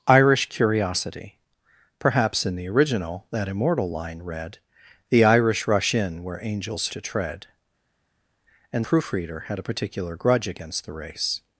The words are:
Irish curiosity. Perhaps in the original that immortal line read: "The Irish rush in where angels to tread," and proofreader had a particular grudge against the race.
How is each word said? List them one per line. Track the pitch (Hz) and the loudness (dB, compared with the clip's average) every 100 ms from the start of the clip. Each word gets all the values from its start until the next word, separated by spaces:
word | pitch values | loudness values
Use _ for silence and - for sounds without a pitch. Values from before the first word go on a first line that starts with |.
| - | 8
Irish | 131 135 135 - | 8 8 4 0
curiosity. | - 113 110 95 92 - 80 90 _ _ _ _ _ _ _ | 0 2 2 0 -4 -6 -10 -16 _ _ _ _ _ _ _
Perhaps | 139 123 110 - | 2 2 0 -2
in | - | -4
the | 90 90 | -4 -2
original | 113 151 113 85 90 _ | 2 2 0 -4 -8 _
that | 117 98 | -6 -4
immortal | 98 139 156 92 | -2 -2 -2 -4
line | 80 82 82 | -6 -8 -10
read: | 87 80 80 - _ _ - _ _ | -10 -8 -10 -14 _ _ -20 _ _
"The | 120 | 6
Irish | 110 117 113 104 - | 8 8 4 0 2
rush | 104 - | 2 2
in | 117 95 85 | -2 -2 -6
where | 90 90 | -8 -8
angels | 113 104 98 82 - | -6 -6 -6 -8 -8
to | - | -8
tread," | - 110 85 95 - _ _ _ _ _ _ _ _ _ _ _ _ | -6 -4 -4 -8 -16 _ _ _ _ _ _ _ _ _ _ _ _
and | 120 | -4
proofreader | 113 160 - 98 82 80 | 0 0 0 -6 -4 -10
had | - 98 | -8 -8
a | |
particular | - 107 101 - 87 82 | -6 -6 -6 -6 -8 -2
grudge | 123 123 104 | 2 2 0
against | 85 80 - - | -10 -10 -10 -10
the | |
race. | 78 76 - - - _ | -12 -12 -8 -6 -6 _